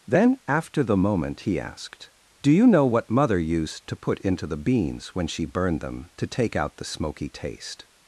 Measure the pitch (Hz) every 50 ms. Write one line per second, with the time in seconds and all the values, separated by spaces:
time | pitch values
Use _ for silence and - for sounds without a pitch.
0 | _ - 117 170 226 247 262 262 _ - 139 160 156 - - 156 135 107 104 95
1 | 90 101 107 87 71 69 71 - - 110 92 71 58 - - - - - - _
2 | - - _ _ _ _ _ _ - 143 151 190 240 262 208 156 139 127 113 117
3 | - - 107 131 147 127 101 87 82 80 82 82 78 78 - - _ - - -
4 | - - 104 - - 98 92 82 - 76 82 76 73 - 127 120 87 69 60 62
5 | - - - 92 87 78 - - 82 73 - 90 92 92 82 71 - 67 62 64
6 | 73 - _ - 117 - - - 120 107 - 90 76 73 _ - - - - -
7 | 82 76 73 - 73 73 - - - 73 53 - - - - - - _ _ _
8 | _